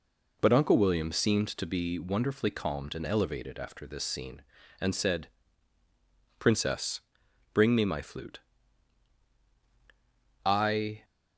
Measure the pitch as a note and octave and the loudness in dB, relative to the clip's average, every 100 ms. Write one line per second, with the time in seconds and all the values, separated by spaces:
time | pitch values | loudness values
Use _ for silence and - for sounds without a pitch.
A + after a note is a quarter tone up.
0 | _ _ _ _ G#2+ B2 D3+ D3+ G2 E2+ | _ _ _ _ 4 4 6 4 4 2
1 | D#2+ - A2 G#2 G#2 - E2+ F2+ F2 F2 | 0 0 2 2 0 -4 -4 -2 -2 -4
2 | F2+ G2+ B2+ C3+ G#2+ - D#2+ C#2+ C#2 E2 | -2 -2 -2 -2 -4 -2 -6 -4 -6 -6
3 | D#2 G#2+ - B1+ C2 B1+ B1+ - C#2+ C#2+ | -2 0 0 -2 -8 -10 -10 -10 -12 -6
4 | - - C2 C#2 - - - - F#2+ F#2 | -4 -4 -8 -14 -20 -20 -20 -4 -2 0
5 | G2 F2 - _ _ _ _ _ _ _ | 0 -2 -6 _ _ _ _ _ _ _
6 | _ _ _ _ B2 A2 - - - - | _ _ _ _ 2 2 0 -2 -4 -8
7 | _ _ _ _ _ - G#3+ A#2+ G2+ D2+ | _ _ _ _ _ 4 4 4 2 -2
8 | - - - - _ _ _ _ _ _ | -6 -12 -12 -16 _ _ _ _ _ _
9 | _ _ _ _ _ _ _ _ _ _ | _ _ _ _ _ _ _ _ _ _
10 | _ _ _ _ F#2+ G2+ G#2+ G#2+ G#2+ G#2+ | _ _ _ _ 2 4 2 0 -2 -8
11 | _ _ _ | _ _ _